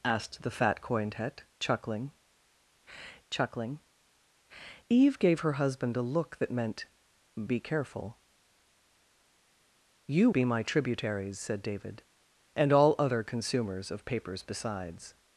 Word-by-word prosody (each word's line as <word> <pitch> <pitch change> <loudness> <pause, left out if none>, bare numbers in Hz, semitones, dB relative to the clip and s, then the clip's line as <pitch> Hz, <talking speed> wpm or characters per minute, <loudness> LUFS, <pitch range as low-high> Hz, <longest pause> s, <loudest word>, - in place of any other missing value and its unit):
asked - - -1
the - - -4
fat - - +2
Cointet, 105 -3 -4 0.2
chuckling 115 +5 -2 1.2
chuckling. 125 +5 -3 1.1
Eve 260 +2 +6
gave 170 -5 +5
her 155 -3 +1
husband 130 -4 -1
a 125 - 0
look 155 +5 -2
that - - -2
meant, 115 -4 -3 0.6
"Be 120 +2 0
careful!" 125 -9 -5 1.9
"You 195 - +6
be 130 - +3
my 115 -2 +1
tributaries," 105 -8 -1
said 105 -4 -4
David, 100 -2 -8 0.5
"and 145 -2 +4
all 145 +2 +9
other 125 -6 +2
consumers 110 -5 -3
of 105 - -9
papers 95 -7 -5
besides." 95 -5 -8
120 Hz, 115 wpm, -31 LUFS, 105-145 Hz, 1.9 s, all